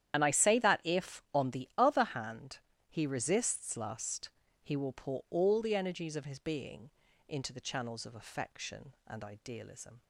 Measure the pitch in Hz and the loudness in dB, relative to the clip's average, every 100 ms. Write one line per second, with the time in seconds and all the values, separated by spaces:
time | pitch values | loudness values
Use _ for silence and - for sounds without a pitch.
0 | _ 147 147 - 214 233 214 175 165 180 | _ 4 4 6 6 6 6 4 4 0
1 | - - _ 143 131 127 127 - 262 - | 0 -16 _ 2 2 -2 -4 4 6 6
2 | 226 127 110 113 131 - _ _ _ - | 0 -2 -6 -10 -12 -16 _ _ _ -2
3 | 151 135 143 202 240 - - - 107 110 | 0 0 2 2 2 -4 -6 -6 -6 -6
4 | - - - _ _ _ - 143 139 - | -6 -8 -10 _ _ _ -4 -2 -2 -4
5 | - 131 - 170 190 214 220 208 185 175 | -4 -4 -2 4 4 4 2 0 0 -4
6 | 165 151 139 139 - 151 - - 120 _ | -4 -6 -6 -8 -4 -4 -6 -12 -18 _
7 | _ _ - 143 - 127 - 139 120 113 | _ _ -8 -6 -6 -8 -6 -4 -4 -6
8 | 123 120 - - - - - 104 139 _ | -10 -12 -10 -6 -6 -8 -10 -10 -14 _
9 | - 110 104 104 - 113 101 - - 120 | -14 -10 -10 -12 -10 -10 -10 -14 -18 -18